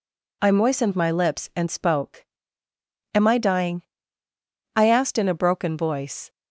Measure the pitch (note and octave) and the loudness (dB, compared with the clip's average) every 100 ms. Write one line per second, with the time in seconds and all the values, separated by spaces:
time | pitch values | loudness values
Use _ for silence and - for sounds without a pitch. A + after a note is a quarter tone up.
0 | _ _ _ _ G3+ G3 A#3 C4+ G#3+ F3+ | _ _ _ _ 2 2 2 0 -2 0
1 | E3 E3+ F3 - - - E3+ - F3 D3+ | 0 0 0 -2 -8 -4 -4 -2 0 0
2 | C#3 - _ _ _ _ _ _ _ _ | -4 -14 _ _ _ _ _ _ _ _
3 | _ G#3 G#3+ A#3+ G#3+ F#3 F3 F3 _ _ | _ 0 2 2 0 0 -2 -6 _ _
4 | _ _ _ _ _ _ _ - A3 A#3 | _ _ _ _ _ _ _ 2 4 4
5 | C4+ - G3 E3 F3+ F#3 E3+ D#3+ D#3+ C#3+ | 0 -2 -2 0 0 0 -4 -2 -4 -4
6 | C#3 - - _ _ | -8 -14 -18 _ _